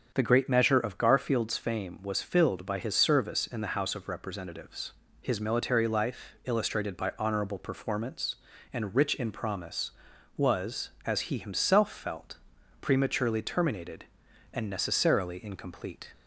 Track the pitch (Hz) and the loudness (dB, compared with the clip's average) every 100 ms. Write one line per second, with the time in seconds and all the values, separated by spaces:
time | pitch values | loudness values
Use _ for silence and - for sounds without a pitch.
0 | _ - 120 127 135 127 123 135 107 - | _ -2 6 6 6 4 6 4 2 2
1 | 117 131 - 131 110 - - 113 95 90 | 4 4 4 0 0 -4 -4 -4 -4 -8
2 | 98 98 - 175 147 92 98 98 110 - | -4 -4 0 2 4 2 -4 -4 -2 0
3 | - 147 101 - - 113 104 104 95 101 | 4 2 2 -4 -4 -4 -2 -2 -2 -4
4 | 98 90 95 95 92 85 - - - - | -6 -8 -6 -8 -8 -10 -12 -12 -12 -12
5 | _ - - 107 107 117 - 120 113 107 | _ -10 -4 -2 0 0 2 2 4 2
6 | 113 - - - - 117 - 110 104 92 | 0 -4 -18 -12 -2 -2 0 -2 -2 -2
7 | 95 - 110 107 101 98 - 95 - 104 | -4 -2 0 0 -2 -4 -6 -6 -2 -2
8 | 117 160 - - - - - 123 104 110 | -4 -6 -6 -6 -14 -20 -8 -4 2 2
9 | 147 - 117 - 110 98 85 - - - | 2 0 -2 -2 -4 -4 -6 -6 -8 -10
10 | - - - - 139 98 101 - - - | -20 -20 -14 2 4 4 0 -6 -10 -6
11 | - 107 - 120 101 95 - 196 208 - | -2 -2 -2 -4 -4 -2 4 6 4 -4
12 | 95 82 - - - - - - - 135 | -6 -8 -10 -20 -20 -20 -20 -8 2 2
13 | 135 - 120 110 104 - 170 98 85 85 | 4 2 2 0 0 0 0 0 -8 -12
14 | - _ _ - - 123 107 95 - - | -16 _ _ -20 -8 -4 -4 -2 -2 0
15 | 170 120 90 87 107 98 92 - 101 - | 4 2 0 -6 -8 -8 -10 -8 -10 -10
16 | - - | -16 -18